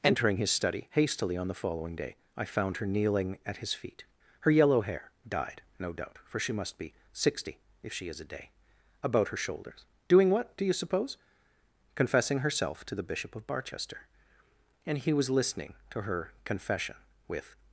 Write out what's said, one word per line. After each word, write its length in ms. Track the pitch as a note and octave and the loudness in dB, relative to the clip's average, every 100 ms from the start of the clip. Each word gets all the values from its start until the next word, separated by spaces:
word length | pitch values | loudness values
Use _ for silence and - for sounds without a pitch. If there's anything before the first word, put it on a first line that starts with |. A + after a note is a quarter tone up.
Entering 340 | - - A2 G2 | 4 4 2 2
his 120 | G#2 | 0
study 400 | - F#2+ F#2 - | 0 0 -2 -2
hastily 460 | - D3+ - F#2+ F2 | 2 2 0 -2 -2
on 120 | F2+ | -4
the 60 | |
following 420 | F#2 F#2+ E2 E2 E2 | -4 -4 -4 -6 -6
day, 180 | C#2+ - _ - | -10 -12 _ -8
I 80 | |
found 320 | G#2+ - G2 F#2 | -4 0 0 -2
her 100 | G2+ | -2
kneeling 520 | G2+ G#2 G2+ F#2 F#2+ | 2 2 2 0 -6
at 120 | - G2 | -10 -8
his 180 | G#2+ | -8
feet, 300 | - - - - _ _ _ | -8 -10 -14 -20 _ _ _
her 100 | D#3+ | 4
yellow 320 | D#3 D3 B2+ | 8 8 6
hair 280 | G2 E2+ - _ G#2+ | 2 -6 -10 _ -6
(dyed, 340 | E2 B1 - _ _ | -4 -4 -8 _ _
no 160 | F2+ | -8
doubt, 260 | E2+ - - | -6 -10 -12
for 140 | - B2 | -10 -6
she 140 | - | -4
must 260 | A2 F#2 - | -4 -6 -8
be 160 | E2 _ _ | -14 _ _
sixty 460 | - D3 - - - _ _ | 0 0 0 -10 -12 _ _
if 100 | - | -12
she 140 | - F2 | -8 -8
is 140 | D#2 | -10
a 40 | |
day) 260 | D#2 D2 - _ _ _ _ _ | -10 -12 -14 _ _ _ _ _
about 260 | C3+ A#2 G2+ | 0 2 2
her 80 | G#2 | -2
shoulders, 480 | - D2+ - - _ _ _ | -6 -6 -12 -16 _ _ _
doing 240 | F3+ F#3+ | 6 8
what 260 | G#3 A#3+ - | 4 0 -2
do 80 | |
you 80 | G3 | 0
suppose,? 440 | F3 F3 F#3 C4+ - _ _ _ _ _ _ _ - | 0 0 -2 -2 -8 _ _ _ _ _ _ _ -2
Confessing 420 | C3 B2+ - C#3 | 4 4 4 0
herself 460 | D3 - D#2 - | 0 -2 -4 -4
to 100 | - | -6
the 80 | G2 | -6
Bishop 320 | F2 D#2+ - | -4 -6 -8
of 140 | G#2+ - | -12 -6
Barchester! 580 | C3+ - - - - - _ _ _ _ _ _ _ - | -6 -6 -12 -12 -14 -18 _ _ _ _ _ _ _ -4
And 120 | D3 | -2
he 140 | D#3+ | 2
was 160 | D3 C3 | 2 4
listening 460 | C3 A#2+ - C#2+ - - | 2 2 -4 -10 -14 -10
to 120 | A#2 | -8
her 300 | F#2+ F2 D#2+ - | -2 -4 -4 -12
"confession" 500 | - G#2+ - G2 - - _ _ - | -4 -4 -2 -2 -2 -10 _ _ -8
with 300 | D#2+ - - _ | -8 -8 -20 _